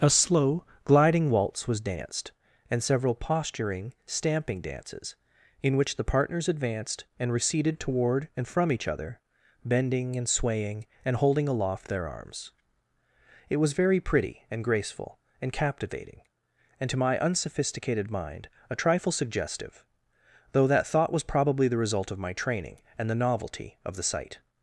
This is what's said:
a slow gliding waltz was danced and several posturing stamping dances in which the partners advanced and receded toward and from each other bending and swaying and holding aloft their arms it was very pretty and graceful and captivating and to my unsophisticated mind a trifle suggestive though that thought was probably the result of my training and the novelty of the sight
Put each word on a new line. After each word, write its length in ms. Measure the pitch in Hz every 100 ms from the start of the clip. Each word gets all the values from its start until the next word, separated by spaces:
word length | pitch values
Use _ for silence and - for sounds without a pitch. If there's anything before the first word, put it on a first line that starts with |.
a 60 | 147
slow 560 | - - 170 135 165 _ -
gliding 460 | - 143 156 165 156
waltz 380 | 110 98 - -
was 120 | 107
danced 520 | 107 85 60 - - _ _ _ _
and 120 | 120
several 300 | - 131 127
posturing 800 | 117 - 160 147 - 107 92 110 - -
stamping 520 | - 160 156 151 95
dances 560 | 78 67 - - - - _ _ _ _
in 160 | 135 135
which 180 | 139
the 80 | -
partners 460 | - 135 139 170 160
advanced 560 | 156 123 110 107 - - _
and 120 | 120
receded 480 | 120 - 160 151 156
toward 480 | - 127 120 131 151
and 120 | - 123
from 240 | 175 170
each 160 | 120 -
other 340 | 73 78 123 _ _ _ _
bending 520 | 120 120 131 127 127
and 120 | 127 120
swaying 600 | - 120 110 104 104 - _
and 120 | 131 120
holding 300 | 143 143 147
aloft 400 | 120 95 95 -
their 200 | 98 80
arms 440 | 58 50 - - _ _ _ _ _ _ _ _ - _
it 100 | 143
was 160 | 151
very 260 | 143 185 190
pretty 420 | - 143 - - _
and 140 | 113
graceful 560 | 113 110 - - - - _ _
and 100 | 127
captivating 680 | - 147 - 104 - - - _ _ _ _ _ _
and 100 | 131
to 60 | 131
my 220 | 127 131
unsophisticated 920 | 165 180 156 - 143 - - 110 101
mind 400 | 101 80 80 - _ _
a 80 | 123
trifle 340 | 170 175 185
suggestive 720 | - 123 110 78 - - - _ _ _ _ _ _ _
though 160 | 135 135
that 180 | 143 -
thought 240 | 156 160
was 140 | 160
probably 420 | - 143 143 135 131
the 140 | 120
result 320 | 110 104 92
of 60 | 95
my 140 | 92
training 480 | 92 - 110 69 50 _ -
and 140 | 110
the 80 | 113
novelty 600 | 123 117 - - 98 _
of 140 | - 95
the 80 |
sight 340 | - 82 - - _ _